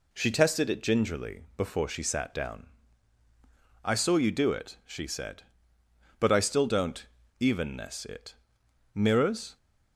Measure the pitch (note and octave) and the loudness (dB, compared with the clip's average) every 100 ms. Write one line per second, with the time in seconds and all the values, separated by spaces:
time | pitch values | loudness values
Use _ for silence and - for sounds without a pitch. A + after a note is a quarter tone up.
0 | _ - A#2+ A2 D#3+ - C3+ E2+ - A2+ | _ -4 -2 4 2 4 -2 -2 0 2
1 | G2 D#2 A#1 G1+ D#2+ - F#2+ F#2 D2+ - | 0 -4 -8 -12 -18 -6 -4 -2 -4 -4
2 | D2+ D2+ - D2 B1+ G#1+ - _ _ _ | -4 -4 -6 -6 -6 -8 -18 _ _ _
3 | _ _ _ _ _ _ _ _ - A2 | _ _ _ _ _ _ _ _ -2 0
4 | - F3 A#2 F#2+ C#3 C2+ - - - - | 2 4 2 2 0 0 -8 -20 -16 -10
5 | C#2+ - A1+ - _ _ _ _ _ _ | -8 -8 -8 -12 _ _ _ _ _ _
6 | _ _ A2 G#2 G2+ C#3 C3+ G#2+ F2 - | _ _ 4 4 4 2 2 2 0 -4
7 | - _ _ _ B2+ G2 D2+ C2 G1+ - | -18 _ _ _ 0 0 -4 -6 -12 -12
8 | - - - - _ _ _ _ _ G2+ | -12 -14 -16 -20 _ _ _ _ _ 0
9 | G#2+ A2+ D#3+ A3 - - _ _ _ | 4 4 2 -2 -10 -18 _ _ _